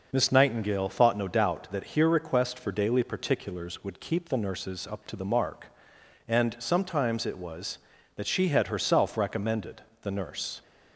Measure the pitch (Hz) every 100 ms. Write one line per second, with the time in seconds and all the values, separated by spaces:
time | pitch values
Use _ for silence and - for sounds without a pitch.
0 | _ 135 - 135 139 113 101 98 95 -
1 | 120 104 95 110 98 82 - 98 - 147
2 | 160 165 160 123 123 - 104 95 104 127
3 | 120 104 - 135 - 90 87 - 98 92
4 | - 170 170 123 101 92 - 92 - 107
5 | - 98 95 117 85 - - - - -
6 | - _ - 117 120 - - 175 190 156
7 | 123 113 110 90 87 82 98 - _ -
8 | _ - 104 - 185 143 104 101 - 165
9 | - - 101 107 107 113 87 - - _
10 | 104 101 78 - - - _ _ _